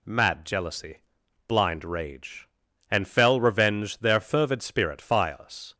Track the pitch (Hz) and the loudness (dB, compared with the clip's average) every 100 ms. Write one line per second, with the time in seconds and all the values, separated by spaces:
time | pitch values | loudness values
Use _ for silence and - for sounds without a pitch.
0 | - 113 107 78 80 98 87 - 78 78 | -4 0 0 0 -4 -4 -4 -10 -16 -20
1 | _ _ _ _ - 110 92 82 85 85 | _ _ _ _ -2 0 2 -2 -6 -6
2 | 76 67 - - - _ _ _ _ 104 | -8 -12 -18 -20 -20 _ _ _ _ -2
3 | 95 - 120 131 117 107 107 104 104 - | 0 4 4 6 2 4 2 2 -6 -2
4 | 113 110 - 151 147 127 - - 85 71 | 0 0 2 0 0 -2 -4 -2 -2 -4
5 | - 113 85 69 - - - | 0 0 0 -4 -18 -18 -18